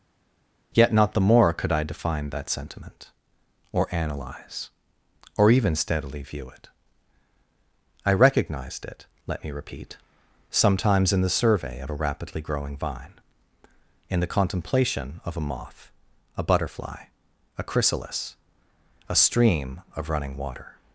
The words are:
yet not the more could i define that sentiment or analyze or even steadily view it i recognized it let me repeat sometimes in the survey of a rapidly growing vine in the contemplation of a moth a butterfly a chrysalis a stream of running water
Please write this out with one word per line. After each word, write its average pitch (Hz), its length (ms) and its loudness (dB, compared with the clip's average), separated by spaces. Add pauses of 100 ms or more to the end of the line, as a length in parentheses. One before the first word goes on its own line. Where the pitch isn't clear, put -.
(720)
yet 117 200 6
not 107 200 4
the 101 80 2
more 98 320 6
could - 180 -2
i 78 120 2
define 76 480 -4
that 69 180 -8
sentiment - 600 -10 (600)
or 90 220 0
analyze 71 800 -6 (640)
or 107 140 6
even 113 240 4
steadily 71 480 -4
view 69 280 -10
it - 160 -20 (1400)
i 98 80 4
recognized 92 720 2
it - 200 -14 (220)
let 82 160 -4
me 78 80 -6
repeat 71 460 -10 (520)
sometimes 98 640 2
in 92 80 2
the 92 80 2
survey 90 500 0
of 67 120 -6
a 76 60 -4
rapidly 73 460 -4
growing 71 360 -6
vine 71 380 -8 (920)
in 92 100 0
the 87 80 2
contemplation 87 1000 -2
of 82 120 -6
a 80 40 -4
moth - 520 -8 (440)
a 95 60 -4
butterfly - 540 0 (600)
a - 60 -8
chrysalis - 720 -4 (720)
a 90 60 -2
stream 85 680 2 (120)
of 76 140 -6
running 71 280 -4
water 67 440 -10 (140)